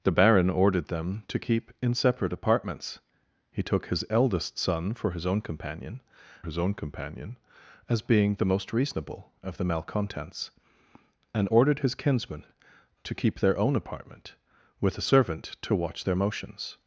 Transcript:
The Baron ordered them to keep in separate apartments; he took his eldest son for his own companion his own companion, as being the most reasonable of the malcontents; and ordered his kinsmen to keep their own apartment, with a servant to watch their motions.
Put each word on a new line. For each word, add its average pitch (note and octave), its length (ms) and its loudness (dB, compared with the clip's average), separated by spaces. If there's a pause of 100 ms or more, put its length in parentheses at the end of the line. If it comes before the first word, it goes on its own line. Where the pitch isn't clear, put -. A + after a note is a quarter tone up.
The G2 80 4
Baron F#2 380 6
ordered F#2 380 2
them F2+ 400 -4
to - 100 -6
keep - 420 -2
in A#2+ 140 0
separate A#2+ 400 0
apartments; G2 680 -2 (500)
he G#2 100 -4
took - 280 0
his E2+ 200 -2
eldest A2 480 0
son F2+ 380 -2
for G2 160 -2
his E2+ 160 -6
own G2 140 0
companion D#2 600 -10 (420)
his E2 160 -6
own F#2+ 140 0
companion, D2 640 -8 (500)
as A2+ 220 -2
being G#2 260 4
the F#2+ 160 2
most G2 220 0
reasonable - 580 -4 (100)
of F#2 140 -8
the F#2+ 80 -4
malcontents; E2+ 880 -4 (840)
and G2+ 140 2
ordered C3+ 340 4
his B2+ 120 0
kinsmen A#2+ 500 -2 (600)
to - 100 -6
keep - 240 0
their G2 180 4
own B2+ 200 2
apartment, - 580 -10 (480)
with G2 160 2
a - 120 -6
servant A#2+ 520 2
to - 140 0
watch E2+ 300 -4
their F#2 100 2
motions. - 600 -4 (100)